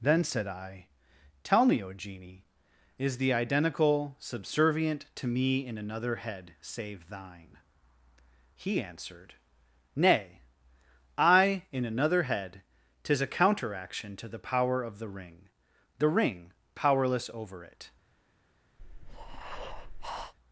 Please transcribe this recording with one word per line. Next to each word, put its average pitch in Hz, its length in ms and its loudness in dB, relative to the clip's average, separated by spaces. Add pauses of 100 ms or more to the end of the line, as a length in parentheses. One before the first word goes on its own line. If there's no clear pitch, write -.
Then 156 220 6
said 110 240 -2
I, 95 400 -10 (560)
'Tell 233 220 6
me, 147 180 4
O 95 100 -10
Genie! 92 540 -14 (500)
is 131 200 -2
the 131 160 2
Identical 147 880 2
subservient 156 840 0 (100)
to - 120 -4
me 131 380 0
in 117 120 -8
another 110 400 -4
head 95 420 -10
save 104 480 -10
thine?' 92 520 -16 (960)
He 190 260 -2
answered, 90 540 -12 (580)
'Nay 135 500 2 (720)
I 185 560 6
in 131 100 -2
another 123 400 2
head 98 400 -4 (400)
'tis 139 180 2
a 135 60 0
counteraction 104 880 0
to 113 140 -12
the 104 100 -10
power 127 440 0
of 104 160 -10
the 110 100 -8
Ring, 90 400 -14 (480)
the 151 120 4
Ring 113 440 0 (220)
powerless 131 580 2
over 95 320 -10
it.' - 260 -20 (2500)